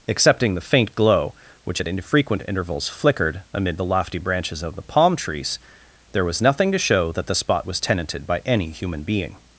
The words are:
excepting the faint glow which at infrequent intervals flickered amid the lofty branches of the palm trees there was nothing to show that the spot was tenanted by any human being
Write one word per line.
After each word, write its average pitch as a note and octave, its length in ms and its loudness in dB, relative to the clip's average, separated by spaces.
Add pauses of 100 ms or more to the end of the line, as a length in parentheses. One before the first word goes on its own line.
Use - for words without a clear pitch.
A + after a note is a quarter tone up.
excepting A2+ 480 4
the F2 60 -4
faint A#2+ 340 2
glow G2 380 4 (300)
which - 180 -4
at D#2+ 100 -2
infrequent G2 600 0
intervals E2+ 420 -4
flickered F#2+ 540 0 (100)
amid F#2 240 0
the F#2 80 -2
lofty F#2 340 -2
branches F#2 440 -4
of D#2+ 120 -6
the D#2+ 80 -12
palm E3 340 4
trees - 420 -6 (540)
there F#2+ 120 2
was E2+ 160 -2
nothing C#3 320 2
to - 60 -2
show F2 340 2
that F2+ 140 -4
the F#2+ 80 -2
spot - 320 -2
was F2+ 140 -6
tenanted D#2+ 480 -2
by F2 180 -2
any G2+ 260 0
human E2 320 -6
being F#2+ 340 -4 (220)